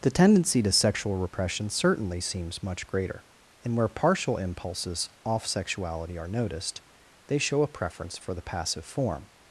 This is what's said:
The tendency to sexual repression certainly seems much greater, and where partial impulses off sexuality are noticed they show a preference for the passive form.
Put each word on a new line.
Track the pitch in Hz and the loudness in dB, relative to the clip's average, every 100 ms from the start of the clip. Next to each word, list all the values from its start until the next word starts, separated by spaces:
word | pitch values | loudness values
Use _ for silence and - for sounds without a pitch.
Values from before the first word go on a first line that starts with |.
The | 135 | 2
tendency | - 185 202 170 123 | 6 8 8 6 4
to | 101 | 4
sexual | - 110 - 107 | 4 4 2 -2
repression | 95 90 - 92 - 107 | -2 -2 -2 -2 -2 -4
certainly | - 180 190 95 87 | 2 2 2 -2 -4
seems | - 95 85 - | -4 -6 -6 -6
much | 101 90 - | -6 -6 -2
greater, | 95 92 - - - _ _ | -2 -2 -6 -14 -20 _ _
and | 123 117 | -2 2
where | 110 | 0
partial | - 156 190 - 101 | 4 2 4 0 -2
impulses | 92 90 90 90 90 85 - - | -2 -4 -8 -6 -6 -6 -8 -6
off | 117 113 | -2 -2
sexuality | - 104 95 - 90 82 82 85 | -2 -4 -4 -6 -4 -6 -6 -8
are | 85 | -6
noticed | 113 110 82 - - - - - - - | -2 -2 -4 -8 -10 -20 -20 -20 -20 -4
they | 139 | -2
show | - 143 | 0 0
a | 147 | 0
preference | - 87 - 87 - | -2 -6 -6 -12 -10
for | - | -8
the | 87 | -8
passive | - 90 87 - | -6 -6 -4 -6
form. | - - 120 71 - _ - | -6 -4 -2 -4 -10 _ -20